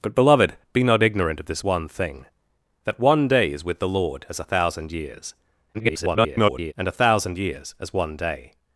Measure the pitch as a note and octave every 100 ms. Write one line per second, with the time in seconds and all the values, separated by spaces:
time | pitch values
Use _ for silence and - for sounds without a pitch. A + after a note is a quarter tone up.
0 | G#2+ B2+ C3+ C#3 G2 - _ B2 B2+ A2+
1 | A2 G#2 E2 D#2 - E2 G2 F2 D#2 -
2 | F2 C2+ B1+ _ _ _ _ _ - -
3 | B2+ D3+ C#3 C3 F2 C#2+ E2 E2+ F#2+ F#2+
4 | E2+ C2+ - F2 - F#2+ F2 E2 D#2 E2
5 | C#2+ A#1 - _ _ _ _ A2 A2+ D#2+
6 | F#2 F#2 A2+ - G#2 - D#2+ - F#2 -
7 | A#2+ G#2+ F#2+ F2+ F#2+ D#2 - - F#2 F#2+
8 | D#2+ D#2 E2+ C#2 - _ _